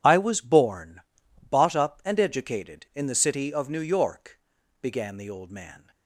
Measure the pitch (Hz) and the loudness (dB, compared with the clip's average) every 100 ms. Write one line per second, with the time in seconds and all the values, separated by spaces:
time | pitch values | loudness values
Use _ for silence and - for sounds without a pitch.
0 | 143 175 208 220 120 156 120 90 82 87 | 6 6 4 -4 4 4 4 -4 -16 -20
1 | _ _ _ - - 135 165 156 143 - | _ _ _ -20 -2 2 4 2 -2 -2
2 | 190 208 190 135 - 113 85 76 - 143 | -4 0 0 -2 -6 -8 -8 -18 -14 -8
3 | 143 120 156 139 139 147 135 156 160 190 | -4 0 0 0 -4 -4 -4 -6 -2 0
4 | 117 - - - _ _ _ _ 131 120 | 0 -2 -20 -20 _ _ _ _ -6 -6
5 | 104 101 101 95 90 98 85 - _ _ | -6 -10 -12 -12 -12 -14 -16 -20 _ _